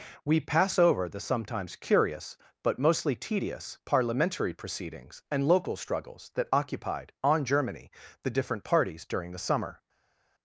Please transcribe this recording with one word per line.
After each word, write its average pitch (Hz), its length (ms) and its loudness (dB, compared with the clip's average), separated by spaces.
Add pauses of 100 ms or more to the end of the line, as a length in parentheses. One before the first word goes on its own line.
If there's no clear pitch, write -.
(240)
We 156 140 4
pass 165 400 2
over 131 280 6
the 101 120 -8
sometimes 110 560 -2
curious, 98 600 0 (280)
but 117 160 2
mostly 151 360 2
tedious, - 720 -6
parliamentary 127 640 0
proceedings 76 800 -10
and 139 180 0
local 165 300 2
struggles - 560 -6
that 123 180 -2
occupied, 101 640 -2 (100)
on 147 220 2
Germany, 113 460 -2 (320)
the 123 100 -2
different 113 300 -2
parties 107 420 0
during 87 260 -4
the 90 140 -8
summer. 113 380 -2 (600)